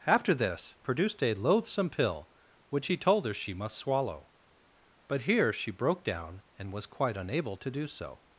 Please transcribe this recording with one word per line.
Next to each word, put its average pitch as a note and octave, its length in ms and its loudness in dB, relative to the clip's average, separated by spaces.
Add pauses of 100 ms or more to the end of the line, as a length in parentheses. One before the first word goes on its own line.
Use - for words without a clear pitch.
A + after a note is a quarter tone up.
After G3 260 4
this G#2 480 0
produced D#3 400 0
a A#2 140 2
loathsome F#3 540 2
pill F2 420 -2 (380)
which C#3+ 180 -2
he F3+ 100 0
told F#3+ 280 4
her G#2+ 80 -2
she - 200 -6
must G2+ 240 -6
swallow, B2 520 -2 (800)
but C#3 140 0
here D#3 300 4
she - 180 -6
broke C3+ 340 0
down F2 380 -4 (160)
and G2 140 -8
was G2+ 140 -6
quite A#2+ 320 -2
unable G#2 400 -4
to - 120 -6
do C#3+ 180 -6
so. C#2+ 320 -10 (180)